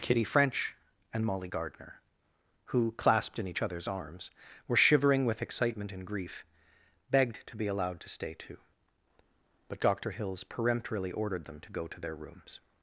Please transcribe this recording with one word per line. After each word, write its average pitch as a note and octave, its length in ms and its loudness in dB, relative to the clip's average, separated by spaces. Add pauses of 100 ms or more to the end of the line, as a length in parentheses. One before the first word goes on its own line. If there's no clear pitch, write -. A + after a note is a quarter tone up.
Kitty A#2+ 220 2
French - 520 2 (380)
and A2 120 0
Molly F#2+ 220 -2
Gardner, E2 560 -8 (640)
who, A#2 280 2
clasped - 440 2
in G2 100 -2
each F2+ 140 -4
other's F2+ 260 -2
arms, F2+ 440 -6 (360)
were B2 100 2
shivering C3+ 480 6
with A2+ 160 0
excitement A2+ 500 -2
and F#2 160 -8
grief, F#2+ 380 -6 (680)
begged C3 360 2
to A#2 100 -12
be G#2 100 0
allowed F#2 320 0
to - 100 -12
stay, - 240 -6
too, - 240 -12 (1080)
but - 140 -8
Doctor G2+ 300 2
Hills F#2+ 320 -4
peremptorily A2+ 680 -2
ordered F#2+ 340 -2
them D2+ 140 -12
to - 120 -16
go E2+ 160 -4
to - 120 -12
their E2 160 -4
rooms. - 460 -12 (220)